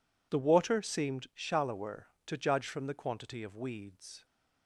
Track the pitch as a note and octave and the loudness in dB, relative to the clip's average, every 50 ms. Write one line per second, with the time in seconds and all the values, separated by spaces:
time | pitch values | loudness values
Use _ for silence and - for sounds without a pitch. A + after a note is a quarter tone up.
0 | _ _ _ _ _ _ - C#3+ C3 D3 D#3+ F3 F3 - A#3 A3 G3+ - - E3 | _ _ _ _ _ _ -2 2 6 8 8 8 8 6 0 0 0 -2 -2 -2
1 | D3 C#3 C3+ C3 A#2+ - _ - - - F3 D#3 C#3+ B2+ A2+ F#2+ G2+ G#2+ G#2 G#2 | -2 -2 -2 -6 -8 -12 _ -10 -6 0 0 2 2 0 -2 -6 -6 -8 -8 -10
2 | G#2 _ _ _ _ - D#3+ C3+ - D3+ C#3 C3+ A#2+ - - D3+ C3+ C#3 C#3+ - | -14 _ _ _ _ -10 -8 -2 2 2 2 2 0 -4 -8 -6 -6 -6 -8 -6
3 | - C#3 A#2 G#2 - - - A#2+ A2 G2+ G2 G#2+ B2 C3 A#2+ G#2+ G2+ G2+ F#2 F#2 | -6 -6 -6 -6 -8 -10 -10 -10 -10 -10 -8 -8 -6 -6 -6 -8 -10 -14 -16 _
4 | - - - - _ _ _ _ _ _ _ _ _ | -18 -18 -18 -18 _ _ _ _ _ _ _ _ _